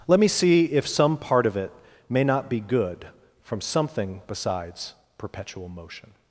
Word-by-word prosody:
Let 180 +2 +6
me 215 - +6
see 175 -3 +5
if 145 -3 0
some 150 0 +2
part 130 -4 +1
of 110 -2 0
it 95 -1 -5 0.4
may 130 +2 +2
not 135 0 0
be 120 -2 -2
good 105 -5 -3 0.4
from - - -8
something 110 -12 -3
besides 90 -1 -7 0.2
perpetual 90 -2 -12
motion." 85 -2 -16
125 Hz, 160 wpm, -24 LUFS, 95-150 Hz, 0.4 s, Let